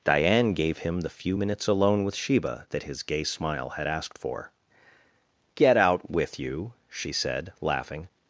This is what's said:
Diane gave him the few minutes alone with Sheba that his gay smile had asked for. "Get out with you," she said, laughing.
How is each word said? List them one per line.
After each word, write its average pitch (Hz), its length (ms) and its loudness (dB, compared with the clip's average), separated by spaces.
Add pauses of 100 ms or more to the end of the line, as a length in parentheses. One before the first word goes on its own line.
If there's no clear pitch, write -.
Diane 95 500 4
gave 80 260 0
him 85 220 -2
the 78 80 -4
few 92 280 -4
minutes 101 320 -4
alone 101 380 4
with 98 100 -4
Sheba 78 560 -2
that 71 120 -6
his 69 200 -10
gay 76 200 -2
smile 73 480 -4
had 73 180 -4
asked 78 320 -4
for. 64 320 -8 (1040)
"Get 131 220 8
out 90 340 4
with - 280 0
you," 71 360 -6 (160)
she - 220 -8
said, 69 480 -4
laughing. 76 480 -4 (220)